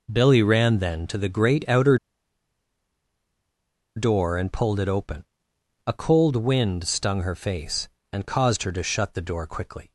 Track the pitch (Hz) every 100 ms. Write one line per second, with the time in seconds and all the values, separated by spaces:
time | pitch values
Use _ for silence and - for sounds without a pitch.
0 | - 110 131 127 104 110 117 107 90 82
1 | 82 104 98 101 110 151 - 123 135 127
2 | _ _ _ _ _ _ _ _ _ _
3 | _ _ _ _ _ _ _ _ _ -
4 | 113 104 87 87 92 - 117 101 95 95
5 | - 76 - _ _ _ _ _ - -
6 | - 160 160 120 117 131 107 90 87 -
7 | 104 98 90 85 104 87 78 - - _
8 | _ 101 - 135 127 107 98 90 85 -
9 | 101 - 85 85 82 - 92 - -